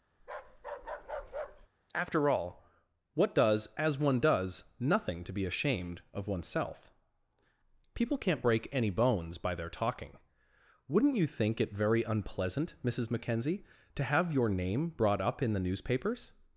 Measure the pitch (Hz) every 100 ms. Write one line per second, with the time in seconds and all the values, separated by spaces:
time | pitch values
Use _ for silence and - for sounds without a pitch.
0 | _ _ 480 - - - - - - -
1 | - - - 554 - - - _ _ -
2 | 175 160 143 123 87 - - _ _ _
3 | _ 143 214 147 113 107 - - 156 139
4 | 147 127 156 113 95 - - _ 123 208
5 | - 87 87 95 92 - 147 107 87 87
6 | _ - 101 92 82 165 - - - _
7 | _ _ _ _ _ _ _ _ _ -
8 | 233 277 - 143 123 113 - 139 110 92
9 | 127 101 82 82 92 85 82 - 117 -
10 | - - _ _ _ _ _ _ - 165
11 | 285 254 151 - 107 113 110 101 107 117
12 | 113 110 - - 92 135 170 - 123 120
13 | 113 113 - 113 131 202 - - _ -
14 | 120 147 180 139 113 95 90 110 165 -
15 | 107 101 98 - 120 104 90 95 - 127
16 | 202 240 - - _